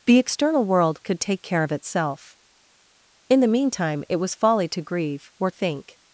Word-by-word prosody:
The 245 0 +8
external 290 +1 +2
world 175 -5 +2
could 190 -3 -3
take 195 -1 -2
care 170 -4 -1
of 155 - -3
itself. 150 -1 -4 0.9
In 260 +1 +7
the 250 - +5
meantime 220 - 0
it 180 - 0
was 185 +1 -2
folly 220 -5 +3
to 180 - -5
grieve, 155 -3 -6
or 190 - 0
think. 170 -6 -6
185 Hz, 175 wpm, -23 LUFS, 160-225 Hz, 0.9 s, The